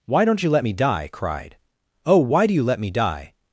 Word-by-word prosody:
"Why 200 +3 +2
don't 225 -3 +1
you 165 - +1
let 150 -4 +2
me 110 -3 -3
die!" - - -2
cried. - - -9 0.5
"Oh, 185 +3 +6
why 165 - +3
do 205 - -1
you 150 -7 +1
let 125 0 -1
me 105 -3 -6
die!" 85 -9 -4
140 Hz, 240 wpm, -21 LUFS, -, 0.5 s, Oh